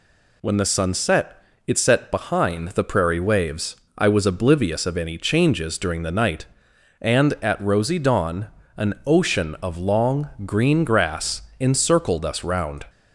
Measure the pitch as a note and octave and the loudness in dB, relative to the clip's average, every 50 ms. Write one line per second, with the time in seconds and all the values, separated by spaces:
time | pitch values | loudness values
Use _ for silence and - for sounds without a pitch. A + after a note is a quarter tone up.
0 | _ _ _ _ _ _ _ _ - G#2+ G#2 G2+ G2 - - - F#2+ F#2 F#2 - | _ _ _ _ _ _ _ _ -4 0 0 2 2 0 0 0 0 0 -2 -2
1 | - - G3 D#3 - - - - _ _ _ _ _ - A#2+ - - - A#2+ - | 0 2 2 2 2 -2 -12 -20 _ _ _ _ _ -2 -2 0 4 4 4 2
2 | - - - F#2+ - - E3+ F#3 D#3 F#2 E2+ E2+ E2 F2 - - G2 - - G#2+ | 2 -6 -6 -6 -4 -2 0 0 0 0 -2 -6 -8 -4 -2 -4 -4 0 0 2
3 | F2+ E2+ E2+ E2+ F2+ G#2 G#2+ G2 F2 D2+ C#2+ E2 - - - _ _ _ _ - | 2 2 0 0 0 0 2 2 0 -2 -4 -8 -8 -10 -10 _ _ _ _ 2
4 | G#2+ G#2 G#2 G#2 G2 G2+ F2+ F2+ A2 B2+ D#3 D3+ A#2 E2 D#2 - - F2+ E2+ F2 | 2 4 4 4 2 2 0 2 4 4 4 4 4 -2 -2 -4 -4 -4 -4 -4
5 | E2 E2 E2+ E2 - - - D#3+ F3+ E3 A#2 - D#2+ D#2+ - - - F2+ E2+ E2 | -6 -6 -8 -6 -4 -2 2 4 4 2 2 0 -4 -8 -6 -4 -4 -2 -2 -2
6 | E2 E2 F2 G#2 A#2 G#2 D#2 - - - _ _ _ _ _ _ _ _ _ _ | -4 -2 -2 0 0 0 -2 -6 -12 -20 _ _ _ _ _ _ _ _ _ _
7 | - A2+ A#2+ C3 C#3+ D3 - - - A2 F#2+ - G2+ G2+ G2+ G#2 A2 B2+ F3 F3+ | -2 2 2 4 4 2 0 -2 -2 -2 -2 -2 0 2 2 2 2 0 -2 0
8 | C3+ C3+ B2 G2+ E2 E2 E2+ F#2 G#2+ - - - _ _ _ - G#2+ G#2 G2 - | 0 2 2 2 0 -2 -4 -6 -8 -10 -14 -20 _ _ _ -4 -4 -4 -4 -4
9 | - C#3 D#3 F3+ F3+ - - G2+ E2+ D#2 D2+ - - F#2 E2 E2+ F2+ G2 G2+ A2 | 0 2 4 4 4 2 -2 -2 -2 -4 -6 -6 -6 -6 -6 -4 -2 0 2 2
10 | A#2 B2 C3+ C#3+ D3 D3 - - G2 F2+ G#2 G#2 A#2+ C#3 D3+ E3 E3 B2 A2+ G#2+ | 2 2 0 -2 -4 -6 -10 -12 -8 -2 0 2 4 4 4 2 2 2 2 2
11 | F2 D#2 D#2 D#2 - - - - - - - - C3 B2+ C3+ - - - E3 E3+ | 2 0 -2 -6 -6 -8 -8 -10 -12 -20 -8 -2 0 0 2 0 2 2 2 2
12 | E3 - F2+ D#2+ D#2+ D#2 - - - E2+ F#2 F2+ E2 D2 C#2+ C#2+ - - _ _ | 2 0 -2 -2 -2 -6 -6 -6 -4 -2 -2 -2 -2 -4 -8 -12 -14 -18 _ _
13 | _ _ | _ _